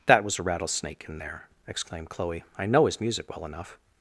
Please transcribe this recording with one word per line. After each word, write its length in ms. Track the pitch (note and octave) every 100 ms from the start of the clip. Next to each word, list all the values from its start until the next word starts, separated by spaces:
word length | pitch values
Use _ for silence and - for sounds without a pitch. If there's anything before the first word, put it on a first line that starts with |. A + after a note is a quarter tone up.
"That 180 | - A#2+
was 160 | G#2 -
a 40 |
rattlesnake 640 | F2+ E2+ E2 - D2 D2+ -
in 120 | D#2
there!" 300 | D2+ - - _ -
exclaimed 420 | G2 - E2 D#2+
Chloe. 340 | - F2 E2 - -
"I 80 | G2
know 200 | C3+ B2+
his 140 | -
music 320 | A2+ A2+ -
well 160 | E2
enough." 320 | D#2+ D#2 - - _ _